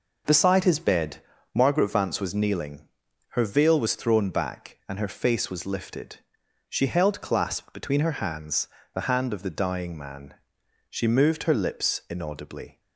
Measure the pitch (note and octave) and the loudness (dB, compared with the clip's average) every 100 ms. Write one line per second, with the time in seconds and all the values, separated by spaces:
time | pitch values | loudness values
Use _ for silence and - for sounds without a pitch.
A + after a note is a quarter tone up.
0 | _ _ - D3+ F#3 F#3+ F#3 D3 - F2+ | _ _ 0 4 6 4 4 2 2 0
1 | D#2 - _ _ _ A#2 C3+ C#3+ G2+ G#2+ | 0 -8 _ _ _ 2 4 4 2 2
2 | F#2+ - F#2+ G2+ G#2 F#2+ D2 D2 _ _ | 0 -2 -4 0 0 0 -4 -10 _ _
3 | _ _ _ - A2 C#3 D#3 D#3+ A2+ - | _ _ _ -2 0 2 4 4 2 -2
4 | A#2 A2 G2 F2 C#2+ G1+ - - - G2 | 2 2 2 -2 -2 -6 -20 -20 -10 -6
5 | G#2 - B2+ A#2 - F2+ G2 F#2+ - - | -6 0 0 0 -2 -6 -6 -6 -6 -12
6 | - - _ _ _ _ _ - C3 F3 | -12 -16 _ _ _ _ _ -2 0 4
7 | G3 G3 - A2 E2+ - - G2 - C#3+ | 2 0 -2 0 0 -4 -10 -12 -2 0
8 | D3 D3 F#2 D#2 D2+ - - - _ - | 0 -2 -4 -4 -6 -6 -6 -14 _ -6
9 | G2 B2+ C3 G2+ F#2+ D#2+ F#2 F#2 F2 E2 | 0 0 0 -4 -6 -2 -2 0 -4 -6
10 | C#2 C#2 C#2+ - _ _ _ _ _ - | -8 -10 -14 -18 _ _ _ _ _ -2
11 | A2+ A#2+ D3 D#3 - B2+ F2 - - - | 2 4 4 2 0 2 0 -2 -4 -4
12 | _ F2 D#2 D2+ D2 D2 B1+ _ _ | _ -6 -4 -6 -10 -10 -12 _ _